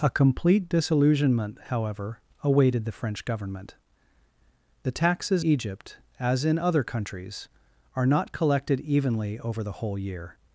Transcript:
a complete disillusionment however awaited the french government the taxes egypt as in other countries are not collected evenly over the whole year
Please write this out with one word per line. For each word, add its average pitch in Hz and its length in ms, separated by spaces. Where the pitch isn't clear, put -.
a 147 60
complete 170 580
disillusionment 143 1000
however 110 540
awaited 131 420
the 113 60
french 107 320
government 98 520
the 131 100
taxes 170 540
egypt 139 580
as 127 260
in 160 140
other 165 240
countries 98 640
are 127 100
not 143 260
collected 143 500
evenly 120 580
over 113 240
the 101 80
whole 101 260
year 92 380